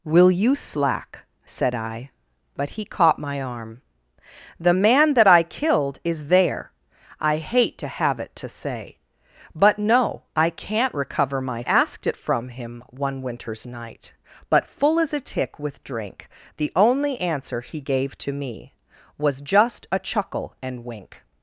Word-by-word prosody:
"Will 175 +3 +6
you 215 +9 +2
slack?" 140 - 0 0.2
said 125 - +1
I, 115 +3 -7 0.5
but 140 - -3
he 215 - -7
caught 165 -6 +3
my 140 -1 -5
arm 120 -3 -9 0.8
"The 175 +1 +4
man 250 - +5
that 225 -6 +6
I 175 -3 +9
killed 165 - -1
is 160 -3 -3
there! 185 0 +2 0.5
I 155 0 +1
hate 235 +10 0
to - - -4
have - - -1
it - - -9
to - - -5
say. - - -1 0.6
But 205 +6 +5
no, 230 +4 +1
I 160 +1 +3
can't 215 +9 -2
recover 140 -1 -1
my 125 -3 -5
asked 120 - +1
it - - -1
from 120 +2 -3
him 120 -1 -11
one 135 +1 -5
winter's 120 -3 -5
night, 120 -2 -10 0.4
But - - +4
full 315 +3 +1
as 305 -2 0
a 290 - -1
tick 250 - -2
with 145 -1 -7
drink, 115 -7 -9 0.3
The 150 - -1
only 260 +7 +3
answer 145 -8 -3
he 155 +4 -9
gave 135 -1 -3
to 140 - -3
me, 135 -5 -9 0.4
Was 145 -2 -1
just 205 +10 +3
a 190 - +1
chuckle 195 +2 -4
and 125 -2 -8
wink. 115 -6 -13
150 Hz, 160 wpm, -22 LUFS, 130-200 Hz, 0.8 s, I